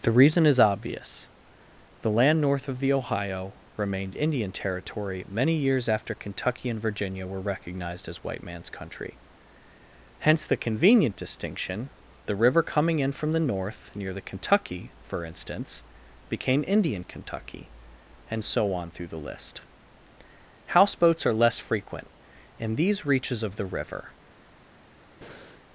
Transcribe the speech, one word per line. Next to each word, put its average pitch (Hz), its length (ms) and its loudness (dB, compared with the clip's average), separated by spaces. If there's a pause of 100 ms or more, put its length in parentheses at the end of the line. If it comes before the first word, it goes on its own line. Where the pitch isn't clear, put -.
The 120 80 6
reason 151 360 8
is 131 120 6
obvious; 107 680 0 (720)
the 110 80 0
land 135 320 4
north 139 260 2
of 131 120 -6
the 135 120 2
Ohio 101 600 -2 (240)
remained 98 400 -2
Indian 135 340 0
territory 95 800 -4
many 131 220 2
years 135 340 0
after 110 280 0
Kentucky - 540 -4
and 113 120 -4
Virginia 98 460 -4
were 95 140 -6
recognized 90 680 -6
as 87 140 -10
white 87 200 -6
man's 87 280 -10
country, - 420 -10 (1080)
hence 156 260 4
the - 100 2
convenient 131 600 4
distinction 92 720 -4 (360)
the 104 80 -2
river 123 300 4
coming 160 340 0
in 139 140 0
from 156 220 -2
the 160 60 2
north, 107 540 -2
near 95 200 -4
the 92 80 -6
Kentucky, 104 680 -2 (140)
for 87 180 -4
instance, - 600 -8 (460)
became 131 380 0
"Indian 165 400 0
Kentucky," - 640 -12 (600)
and 113 120 -2
so 104 300 2
on 87 160 -4
through 85 200 -10
the 78 160 -8
list. - 360 -10 (1080)
Houseboats 170 600 4
are 113 160 4
less 117 160 4
frequent, - 480 -4 (500)
in 110 160 -2
these 180 320 0
reaches 127 380 0
of 101 120 -4
the 104 100 -2
river. 85 480 -8 (1600)